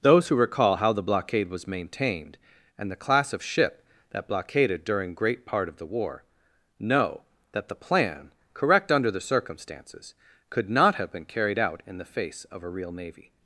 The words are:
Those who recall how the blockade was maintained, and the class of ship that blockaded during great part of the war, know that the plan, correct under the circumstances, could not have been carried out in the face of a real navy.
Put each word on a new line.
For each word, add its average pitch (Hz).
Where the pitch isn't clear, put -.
Those 165
who 151
recall 117
how 107
the 101
blockade 98
was 90
maintained, 90
and 101
the 92
class 139
of 101
ship -
that 101
blockaded 98
during 95
great 110
part 98
of 71
the 82
war, 95
know 110
that 104
the -
plan, 98
correct 185
under 131
the 95
circumstances, -
could 104
not 151
have 95
been 85
carried 104
out 87
in 92
the 90
face -
of 92
a 87
real 90
navy. 87